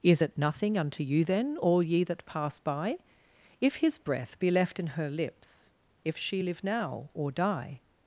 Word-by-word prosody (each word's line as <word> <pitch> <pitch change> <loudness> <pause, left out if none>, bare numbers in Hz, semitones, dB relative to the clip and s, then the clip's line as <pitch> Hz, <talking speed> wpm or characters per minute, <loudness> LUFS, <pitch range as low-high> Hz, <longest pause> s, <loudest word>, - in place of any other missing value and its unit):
Is 175 -2 +8
it 155 - +1
nothing 195 +8 +1
unto 150 -3 -1
you 150 +4 +3
then, 225 - +1
all 175 0 +5
ye 170 +2 +3
that 175 -1 -5
pass 150 -2 -4
by, 155 - -2 0.6
If 270 +1 +4
his 315 -1 +2
breath 135 0 -4
be 180 -1 +3
left 185 +1 +3
in 170 - -2
her 150 0 -3
lips, 160 +2 -7 0.3
if 160 0 -2
she 195 -1 -1
live 180 -2 -3
now 205 -7 -2
or 145 -2 -3
die? 170 -5 -2
170 Hz, 185 wpm, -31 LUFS, 150-195 Hz, 0.6 s, Is